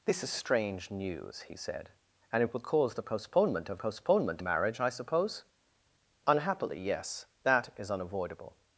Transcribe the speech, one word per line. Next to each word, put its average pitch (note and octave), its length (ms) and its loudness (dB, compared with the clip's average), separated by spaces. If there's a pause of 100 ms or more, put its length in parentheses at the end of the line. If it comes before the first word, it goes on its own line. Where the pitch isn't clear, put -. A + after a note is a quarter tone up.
"This F#3 180 2
is C3 60 -4
strange G#2 600 0
news," F#2 520 -6
he - 140 -14
said, - 360 -8 (400)
"and A2+ 100 2
it A2+ 120 2
will B2+ 60 -4
cause C3+ 340 2
the - 100 -6
postponement A2 680 0
of F#2+ 120 -6
postponement G#2+ 680 0
marriage, F2+ 400 0
I B2 80 2
suppose?" E3 560 -2 (800)
"Unhappily, D3 520 2
yes; F#2 460 -4 (180)
that C3 340 4
is G2+ 140 -6
unavoidable. F#2 640 -4 (240)